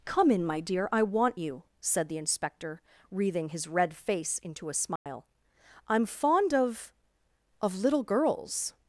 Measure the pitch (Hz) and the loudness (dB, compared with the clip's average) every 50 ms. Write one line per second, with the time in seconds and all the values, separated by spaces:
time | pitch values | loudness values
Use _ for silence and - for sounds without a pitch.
0 | _ - - 370 392 302 226 185 170 165 156 156 170 175 185 185 196 - - 220 | _ 0 2 4 6 6 6 4 2 0 -2 -4 -2 -2 -2 -2 0 0 2 2
1 | 220 202 196 220 240 254 - 180 165 151 131 127 - _ _ _ - - - 185 | 2 2 2 2 2 2 0 -2 -6 -6 -6 -8 -14 _ _ _ -4 -2 0 0
2 | 160 156 160 156 156 - - - - 147 _ _ - 160 156 165 _ _ _ _ | 0 -2 -4 -6 -4 -4 -4 -2 -4 -6 _ _ -12 -12 -12 -12 _ _ _ _
3 | _ _ 190 190 202 196 165 175 160 151 160 165 151 160 160 175 180 165 160 - | _ _ -2 0 0 0 0 0 -4 -2 -6 -8 -8 -2 2 2 2 2 0 -8
4 | - - 202 175 156 - - - - 175 151 - - 156 143 - - - 165 - | -2 -2 -2 -2 -2 -6 -6 -6 -8 -12 -12 -10 -8 -6 -4 -4 -4 -4 -6 -8
5 | _ 143 131 117 - _ _ _ _ _ _ _ _ - - - _ - 220 226 | _ -10 -12 -12 -14 _ _ _ _ _ _ _ _ -20 -20 -20 _ 0 2 2
6 | 233 - - - - 294 320 370 415 359 294 269 254 247 226 - - - _ _ | 2 0 -2 0 2 4 4 4 4 4 4 2 2 2 -2 -8 -14 -18 _ _
7 | _ _ _ _ _ _ _ _ _ _ _ _ - 202 185 190 202 269 294 294 | _ _ _ _ _ _ _ _ _ _ _ _ -2 -2 -2 2 2 2 2 2
8 | 226 - 196 240 320 277 - - - - - - - - _ _ _ | 0 2 2 2 2 2 0 -2 -4 -8 -6 -6 -6 -8 _ _ _